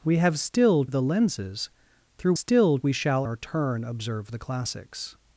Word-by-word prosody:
We 165 +1 +3
have 170 -2 +3
still 210 - +4
the 135 +1 -2
lenses 130 - -1 0.5
through 180 -1 +2
still 190 - +4
we 140 - +1
shall, 135 0 0
our 115 -3 -4
turn, 125 -2 -3
observe 115 -2 -7
the 120 - -8
classics. 125 -2 -7
135 Hz, 155 wpm, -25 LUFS, 120-165 Hz, 0.5 s, still